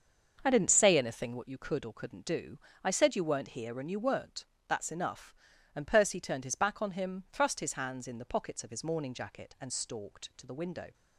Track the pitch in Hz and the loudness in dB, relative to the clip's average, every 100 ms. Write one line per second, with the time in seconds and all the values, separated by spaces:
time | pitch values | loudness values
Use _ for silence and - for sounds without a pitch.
0 | _ _ _ - 277 247 175 - 208 160 | _ _ _ -4 4 6 6 8 8 8
1 | 117 - 123 123 120 131 - 147 113 - | 4 -6 -8 -8 -10 -12 -4 -4 -4 -10
2 | 123 95 - 147 71 139 - - 196 190 | -10 -10 -4 -4 -4 -16 -20 -4 -2 4
3 | 302 226 156 139 - 135 113 120 147 202 | 4 4 2 0 0 -8 -6 -6 -4 -2
4 | 254 190 120 - - _ _ 160 - 165 | 0 -2 -4 -14 -16 _ _ -4 -2 -4
5 | 160 95 - - - _ _ - 147 220 | -4 -4 -16 -20 -20 _ _ -10 4 6
6 | 202 185 - 139 127 - 202 - 208 180 | 6 0 -4 -4 -4 0 0 0 -4 -4
7 | 185 190 - - 277 - 151 - 131 131 | -6 -6 -12 0 0 2 -6 -4 -6 -6
8 | 127 117 123 220 - - 113 113 156 165 | -10 -10 -4 -4 -4 -10 -10 -6 -2 -2
9 | 135 120 104 - 92 - 131 - - 120 | -4 -6 -10 -10 -18 -12 -8 -6 -6 -8
10 | 104 - - - 127 131 180 139 87 _ | -10 -14 -18 -16 -12 -8 -6 -6 -12 _
11 | _ | _